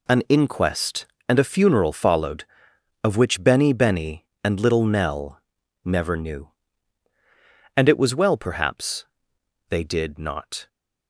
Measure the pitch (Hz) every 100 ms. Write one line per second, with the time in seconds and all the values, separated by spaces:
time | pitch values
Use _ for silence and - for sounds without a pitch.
0 | - 123 - 147 147 - 82 - - -
1 | - _ - 123 135 - 196 123 78 -
2 | 101 82 73 78 - _ _ _ _ _
3 | 110 104 123 - 92 127 143 120 120 90
4 | 78 78 _ _ 101 98 117 117 113 104
5 | 85 73 71 - _ _ _ _ 90 90
6 | 82 82 80 71 76 _ _ _ _ _
7 | _ _ _ _ _ _ _ - 135 151
8 | 127 127 196 143 - 85 73 - - -
9 | _ _ _ _ _ _ _ 87 78 85
10 | 80 73 78 73 - - - _ _ _